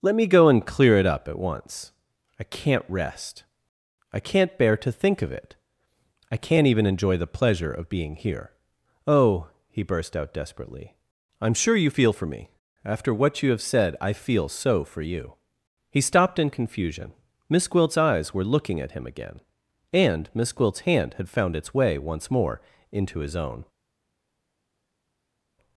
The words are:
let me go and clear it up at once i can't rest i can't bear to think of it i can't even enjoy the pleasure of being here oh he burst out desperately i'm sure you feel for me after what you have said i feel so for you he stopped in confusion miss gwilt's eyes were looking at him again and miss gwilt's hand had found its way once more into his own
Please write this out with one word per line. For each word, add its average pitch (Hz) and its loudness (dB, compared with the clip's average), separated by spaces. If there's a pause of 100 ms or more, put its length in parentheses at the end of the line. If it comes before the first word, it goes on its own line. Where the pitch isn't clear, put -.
let 196 0
me 226 2
go 175 8
and 120 6
clear 120 6
it 95 4
up 78 0
at 78 -8
once - -8 (480)
i 113 -10
can't - -2
rest - -6 (720)
i 104 -6
can't 185 0
bear 110 4
to 123 -4
think 196 0
of 76 -4
it - -14 (760)
i 117 -6
can't 156 2
even 110 4
enjoy 95 2
the 85 -6
pleasure 87 0
of 85 -10
being 80 -6
here - -8 (520)
oh 113 2 (200)
he 104 -8
burst 85 -4
out 71 -6
desperately - -12 (460)
i'm 113 0
sure 226 2
you 170 2
feel 127 4
for 95 -6
me 64 -12 (340)
after 110 -4
what 139 -2
you 139 0
have 113 -2
said 101 0
i 98 -2
feel 104 -2
so 101 -2
for - -12
you 78 -8 (560)
he 143 0
stopped 180 0
in 147 0
confusion 95 -6 (360)
miss 175 0
gwilt's 165 2
eyes 131 0
were 98 -2
looking 95 -2
at 65 -10
him 62 -12
again 58 -16 (540)
and 101 0
miss 117 -2
gwilt's 110 0
hand 110 0
had 92 -10
found 92 -2
its - -8
way 117 0
once 78 -8
more 95 -2 (300)
into 95 -4
his 73 -8
own 65 -8 (2250)